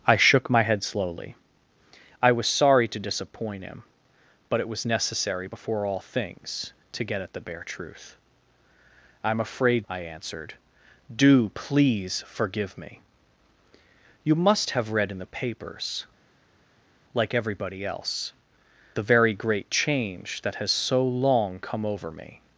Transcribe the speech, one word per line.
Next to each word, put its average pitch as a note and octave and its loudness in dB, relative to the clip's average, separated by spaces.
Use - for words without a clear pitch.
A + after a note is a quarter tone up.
I A#2 8
shook - 4
my A#2+ 4
head A2 0
slowly. F2+ -6
I B2 8
was A#2 0
sorry C3+ 4
to A2 -8
disappoint G2+ -8
him; - -14
but A2+ 2
it F#2+ -2
was A2+ -8
necessary G2+ -2
before G#2 -4
all F#2+ -4
things - -8
to - -6
get G2+ -4
at F2+ -12
the F2+ -10
bare E2+ -12
truth. - -14
"I'm A2 0
afraid," A#2+ 0
I F#2 -6
answered. D#2+ -12
"Do B2+ 6
please A#2+ 0
forgive G2+ -4
me! - -16
You D3+ 4
must F#3+ 2
have A2 -2
read G#2 0
in F#2+ -8
the - -12
papers, - -8
like A#2 0
everybody G2 -4
else, - -8
the A2+ 0
very A#2 6
great G#2 -2
change A#2 -2
that G2+ -4
has - -4
so - 0
long B2 2
come A2 -6
over F2+ -4
me. - -16